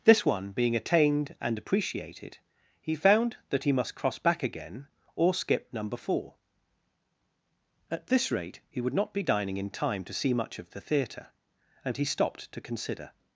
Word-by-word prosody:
This 220 -1 +9
one 100 0 +1
being 120 +3 +2
attained 150 +2 +3
and 115 -2 -1
appreciated, 195 - -3 0.4
he 160 - -2
found 210 +8 +5
that 135 -1 0
he 145 - +4
must 125 -4 0
cross - - -1
back - - +2
again 125 - -6 0.3
or 175 +3 +4
skip 185 - 0
number 105 -3 -4
four. - - -3 1.6
At 165 - -5
this 255 -1 +3
rate 90 +1 -4
he 125 - -4
would 125 +1 -1
not 200 +2 0
be 200 - 0
dining 100 - 0
in 100 +1 -4
time 100 0 -2
to - - -11
see 135 -3 +1
much 115 -2 -2
of 85 - -12
the 100 - -10
theatre, 140 -3 -1 0.6
and - - -2
he - - +1
stopped - - -1
to - - -9
consider. - - -6
130 Hz, 175 wpm, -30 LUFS, 105-170 Hz, 1.6 s, This